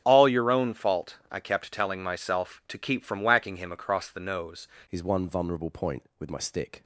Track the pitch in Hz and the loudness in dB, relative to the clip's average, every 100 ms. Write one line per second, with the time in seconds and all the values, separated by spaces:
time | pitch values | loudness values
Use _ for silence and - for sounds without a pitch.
0 | 123 135 139 123 120 127 127 110 104 92 | 8 8 8 6 2 2 0 0 0 0
1 | - - _ 95 - 98 - - 101 92 | -2 -18 _ -12 -2 -4 -2 -2 -2 -2
2 | 92 87 - 92 90 - - 101 - 131 | -4 -6 -2 -2 -2 -10 -16 -10 -4 -4
3 | - 101 110 120 104 92 90 87 - 95 | -4 -2 4 4 2 -10 -10 -10 -2 -2
4 | - - 92 92 85 85 - - - 90 | -2 -10 -6 -6 -6 -14 -20 -20 -10 -8
5 | 90 95 90 92 87 85 82 - 90 64 | -2 0 0 -2 -2 -4 -6 -4 -6 -6
6 | _ _ 76 76 - - - - | _ _ -10 -8 -6 -6 -8 -12